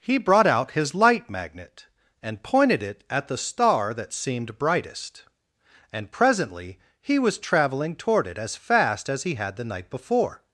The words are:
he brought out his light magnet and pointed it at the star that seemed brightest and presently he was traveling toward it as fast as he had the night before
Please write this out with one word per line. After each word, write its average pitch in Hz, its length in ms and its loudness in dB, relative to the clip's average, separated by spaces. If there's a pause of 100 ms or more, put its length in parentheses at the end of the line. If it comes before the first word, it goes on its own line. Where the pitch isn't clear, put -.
he 262 140 0
brought 202 300 6
out 127 240 2
his 151 240 -2
light 220 360 4
magnet 90 580 -10 (360)
and 110 180 -8
pointed 262 400 2
it 101 280 -8
at 135 180 -2
the 131 100 -4
star 127 560 0
that 110 200 -8
seemed 117 440 -6
brightest - 680 -4 (680)
and 107 180 -8
presently 104 680 -2 (220)
he 285 180 0
was 233 180 0
traveling 151 600 0
toward 214 280 0
it 87 120 -10
as 110 180 -8
fast 151 560 0
as 135 140 -4
he 175 120 -4
had 101 220 -6
the 120 80 -10
night 95 260 -8
before 220 520 -4 (120)